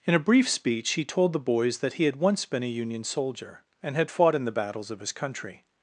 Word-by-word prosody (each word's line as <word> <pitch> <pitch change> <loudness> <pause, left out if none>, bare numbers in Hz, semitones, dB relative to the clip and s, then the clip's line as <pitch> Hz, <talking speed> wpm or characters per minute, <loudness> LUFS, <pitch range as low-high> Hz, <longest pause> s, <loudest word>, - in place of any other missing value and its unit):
In 175 - +2
a 170 - +7
brief 250 - +5
speech 115 -2 0
he 160 - -1
told 180 +3 +2
the 160 - -2
boys 120 -2 0
that 135 - -2
he 165 - +1
had 145 -3 +2
once 190 +6 +2
been 130 -3 -4
a - - -3
Union 115 -1 -5
soldier, 130 +2 -5 0.2
and 145 - -6
had 160 -1 +1
fought 165 -3 +5
in 135 -4 -2
the 115 - -2
battles 105 0 -5
of 105 -3 -10
his 105 - -4
country. - - -9
135 Hz, 255 wpm, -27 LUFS, 115-165 Hz, 0.2 s, a